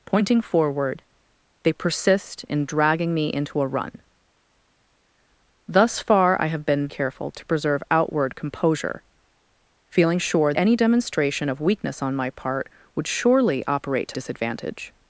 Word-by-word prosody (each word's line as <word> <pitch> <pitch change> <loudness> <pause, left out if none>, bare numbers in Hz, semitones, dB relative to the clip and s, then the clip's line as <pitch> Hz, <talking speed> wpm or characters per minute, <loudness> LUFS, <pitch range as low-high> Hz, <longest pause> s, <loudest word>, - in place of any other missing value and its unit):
Pointing 215 +4 +3
forward, 145 -9 -1 0.6
they 165 - +3
persist 190 +4 0
in 145 0 -2
dragging 155 +3 +2
me 155 -2 0
into 145 +1 -3
a 135 - 0
run. - - -6 1.7
Thus 220 +5 +4
far 185 -4 +4
I - - +2
have 155 -1 -5
been 145 -1 +1
careful 135 -2 -5
to - - -16
preserve 150 -3 0
outward 155 -5 +1
composure, 155 +1 -2 0.9
feeling 170 0 +3
sure 155 -3 +2
any 215 +9 +4
demonstration 225 - +1
of 135 +3 -4
weakness 190 -3 -1
on 135 0 -2
my 130 -1 -2
part 130 0 -5 0.3
would 155 0 -4
surely 240 - +3
operate 140 -2 -2
to - - -9
disadvantage. 115 -3 -7
155 Hz, 135 wpm, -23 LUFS, 140-180 Hz, 1.7 s, Thus